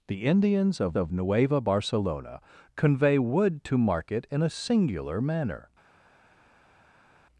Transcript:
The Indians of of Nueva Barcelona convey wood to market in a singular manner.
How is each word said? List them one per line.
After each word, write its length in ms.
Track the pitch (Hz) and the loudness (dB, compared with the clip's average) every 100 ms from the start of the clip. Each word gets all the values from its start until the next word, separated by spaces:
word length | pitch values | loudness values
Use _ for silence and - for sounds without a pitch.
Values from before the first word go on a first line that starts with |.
| - | -8
The 160 | 98 | -4
Indians 580 | 120 196 202 196 196 180 | 2 2 4 2 0 0
of 160 | 95 82 | -2 0
of 160 | 85 | -2
Nueva 480 | 90 92 104 135 143 | -2 0 2 2 2
Barcelona 800 | 107 101 - 110 95 73 - 123 _ - _ - | 2 0 0 -2 -2 -4 -10 -18 _ -20 _ 0
convey 420 | 151 135 143 143 | 0 4 4 2
wood 480 | 117 147 208 151 - | 2 0 0 -2 -2
to 120 | 131 | 2
market 480 | 110 82 - 107 - | 2 0 -2 -6 -4
in 100 | 143 | -2
a 80 | 160 | -2
singular 680 | - - 233 170 85 69 87 | -4 -2 0 2 -2 -4 -4
manner. 500 | 139 165 127 65 - _ _ _ _ _ _ _ _ _ _ _ _ _ _ _ _ | -2 -2 -4 -6 -14 _ _ _ _ _ _ _ _ _ _ _ _ _ _ _ _